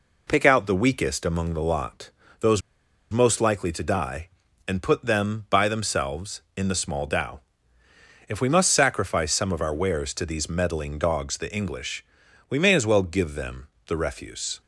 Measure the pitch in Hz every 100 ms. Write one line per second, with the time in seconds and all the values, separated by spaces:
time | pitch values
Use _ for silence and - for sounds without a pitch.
0 | _ _ - 147 143 131 101 92 127 135
1 | 69 - 87 85 82 80 80 78 60 _
2 | - _ _ _ 110 107 - _ _ _
3 | _ 113 120 - 110 104 90 - 82 95
4 | 67 69 - _ _ _ - 95 - 151
5 | 120 104 104 107 104 98 104 110 101 -
6 | 67 73 101 - _ - 95 92 - 71
7 | 80 87 65 64 _ _ _ _ _ _
8 | - - - 104 127 170 180 - 131 -
9 | 95 90 80 - 98 82 80 76 95 80
10 | 71 - 85 78 76 85 87 80 73 73
11 | 85 80 69 - 82 104 98 64 - -
12 | _ _ _ _ _ 135 196 180 110 104
13 | 90 95 82 73 64 64 65 _ - 80
14 | 76 - 53 55 - -